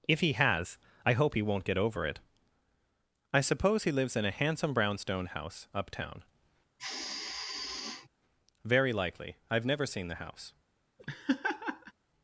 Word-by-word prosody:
"If 160 -1 +5
he 170 -6 +5
has, - - +3 0.3
I 120 - +7
hope 150 +3 +3
he 110 - +2
won't 100 -3 -1
get 95 - +1
over 110 +3 +1
it." - - -5 1.1
"I 140 - +6
suppose 190 +10 +3
he 175 - +2
lives 130 -4 0
in 110 -3 +1
a 100 - +2
handsome 155 - 0
brownstone 100 -5 0
house - - -9
uptown." - - -6 2.4
"Very 125 +2 +5
likely; 95 -5 -3
I've 115 +1 +2
never 140 +2 +2
seen 100 -7 -5
the 85 - -7
house." - - -13
120 Hz, 130 wpm, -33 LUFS, 100-145 Hz, 2.4 s, I